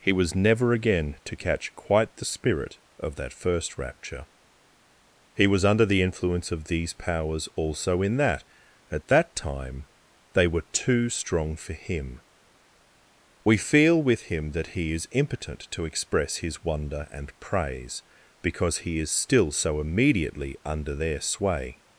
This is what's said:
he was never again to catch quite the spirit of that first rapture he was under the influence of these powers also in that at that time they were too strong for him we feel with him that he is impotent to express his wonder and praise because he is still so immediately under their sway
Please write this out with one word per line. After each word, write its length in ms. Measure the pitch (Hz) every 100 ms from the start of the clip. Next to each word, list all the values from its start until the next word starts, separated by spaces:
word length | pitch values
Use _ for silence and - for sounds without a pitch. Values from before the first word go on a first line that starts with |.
he 100 | 98
was 220 | 92 87
never 400 | 92 104 113 123
again 440 | 120 113 90 73 71
to 100 | -
catch 400 | - 92 73 -
quite 420 | - - 104 113 -
the 80 |
spirit 540 | - - 131 82 65 - _ -
of 160 | 80
that 160 | 71 65
first 480 | - 90 87 - -
rapture 500 | 65 - - 67 69 _ _ _ _ _ _ _ _ _ _ -
he 100 | 101
was 200 | 98 101
under 200 | 107 107
the 160 | 98
influence 500 | 92 - 90 87 -
of 140 | 82 76
these 280 | 85 82
powers 560 | - - 82 78 80 - -
also 460 | 78 76 - 90
in 140 | 98 123
that 300 | 139 73 - _ _ _ _
at 200 | 76 -
that 260 | 143 - -
time 500 | 78 69 65 67 - _ _ _ _
they 140 | - 87
were 180 | 82 -
too 380 | - - 123 120
strong 460 | - - 85 78 78
for 180 | -
him 480 | 78 - 85 67 65 _ _ _ _ _ _ _ _ _ _ _ _
we 140 | 107 110
feel 440 | - 151 156 165
with 220 | 139 113
him 280 | - 82 76
that 160 | 80 80
he 260 | - 80
is 140 | 80 -
impotent 560 | 127 147 - - 65 -
to 140 | - 82
express 520 | - - 85 71 -
his 260 | 82 -
wonder 440 | 82 76 73 73 73
and 260 | 71 71 _
praise 640 | - 98 73 64 62 - _ _ _ _
because 380 | 87 - 87 -
he 200 | 92 80
is 120 | 76
still 400 | - - 131 80
so 300 | - 85 76
immediately 720 | 76 92 139 110 73 - 69 -
under 320 | 73 78 73 71
their 240 | 80 71
sway 640 | - - 98 78 64 - _